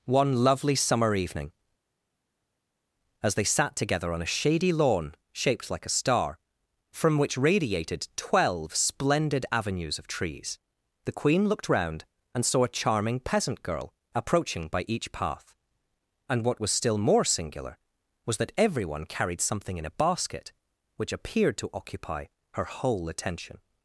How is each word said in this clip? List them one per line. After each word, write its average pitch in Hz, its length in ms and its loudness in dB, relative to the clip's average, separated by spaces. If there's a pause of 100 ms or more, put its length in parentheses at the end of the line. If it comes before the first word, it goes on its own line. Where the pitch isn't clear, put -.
One 131 380 4
lovely 135 300 4
summer 117 400 4
evening, 87 380 -2 (1700)
as 107 140 2
they 107 80 0
sat - 320 0
together 90 360 -2
on 85 100 -2
a 85 100 -4
shady 165 400 2
lawn 110 420 2 (180)
shaped - 380 -2
like 87 160 -6
a - 100 -2
star, 87 440 0 (500)
from 156 260 2
which 143 220 0
radiated 123 760 0
twelve 92 580 0
splendid 143 800 0
avenues 95 480 -2
of - 80 -20
trees, - 500 -6 (460)
the - 80 -4
Queen 180 360 4
looked - 200 -2
round 85 360 0 (300)
and 120 100 0
saw 131 200 2
a - 140 -4
charming 113 420 0
peasant - 420 -2
girl 76 320 -6 (220)
approaching 120 500 0
by 90 220 -2
each 113 240 -4
path, - 420 -6 (720)
and 120 160 0
what 120 160 0
was 104 120 -2
still 110 260 2
more 175 260 4
singular 69 540 -4 (480)
was 117 120 -2
that 113 200 -2
everyone 104 460 0
carried 90 360 -4
something 95 380 -4
in 78 80 -6
a 76 60 -6
basket - 640 -2 (440)
which 107 160 -4
appeared 165 460 0
to 98 160 -6
occupy 78 500 -8 (280)
her 95 120 -2
whole 98 440 -2
attention. 87 500 -8 (260)